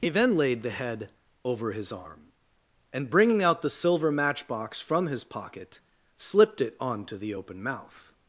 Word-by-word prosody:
He -, -, +1 dB
then 220 Hz, +5 st, +4 dB
laid 130 Hz, -7 st, +1 dB
the 120 Hz, -, -4 dB
head 110 Hz, -1 st, -7 dB, 0.3 s
over 115 Hz, -3 st, -3 dB
his 105 Hz, -4 st, -4 dB
arm, -, -, -15 dB, 0.6 s
and 130 Hz, 0 st, -6 dB
bringing 215 Hz, -, +5 dB
out 170 Hz, -1 st, +4 dB
the 150 Hz, -, -1 dB
silver 170 Hz, 0 st, +3 dB
matchbox 145 Hz, -6 st, -2 dB
from 165 Hz, +3 st, 0 dB
his 135 Hz, -8 st, -4 dB
pocket, -, -, -13 dB, 0.4 s
slipped 215 Hz, +2 st, +5 dB
it -, -, -2 dB
onto 110 Hz, -4 st, -6 dB
the 105 Hz, +1 st, -7 dB
open 95 Hz, -1 st, -12 dB
mouth. -, -, -9 dB
130 Hz, 165 wpm, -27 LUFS, 110-170 Hz, 0.6 s, bringing